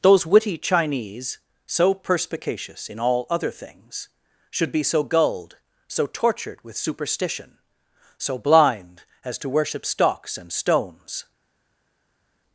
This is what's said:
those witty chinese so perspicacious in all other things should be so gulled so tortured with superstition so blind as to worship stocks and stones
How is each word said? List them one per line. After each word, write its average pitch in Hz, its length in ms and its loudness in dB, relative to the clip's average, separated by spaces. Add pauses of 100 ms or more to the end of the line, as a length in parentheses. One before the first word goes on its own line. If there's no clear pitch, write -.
those 190 240 6
witty 190 320 4
chinese 131 800 -2 (300)
so 185 260 2
perspicacious - 960 -4
in 110 100 -10
all 123 300 0
other 160 220 -2
things - 580 -16 (400)
should 147 220 -2
be 151 120 0
so 156 200 0
gulled 120 540 0 (300)
so - 200 -2
tortured - 580 -2
with 113 120 -14
superstition - 840 -6 (600)
so 127 200 -6
blind 113 640 4 (220)
as 123 140 -6
to 135 120 -6
worship 147 340 -2
stocks - 540 -2
and 87 140 -14
stones 110 720 -2 (1300)